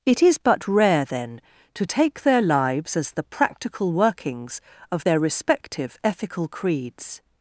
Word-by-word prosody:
It 255 +4 +3
is 350 -3 +7
but 235 -4 +2
rare, 195 -7 +4
then, 120 -3 -8 0.3
to 200 - -2
take 290 - 0
their 265 -4 +5
lives 145 - +1
as 160 -4 -2
the 155 - -5
practical 235 - -2
workings 145 - -1 0.3
of 175 -1 -4
their 165 -4 +3
respective 160 - -2
ethical 190 -5 -3
creeds. 145 -11 -6
175 Hz, 145 wpm, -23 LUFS, 145-225 Hz, 0.3 s, is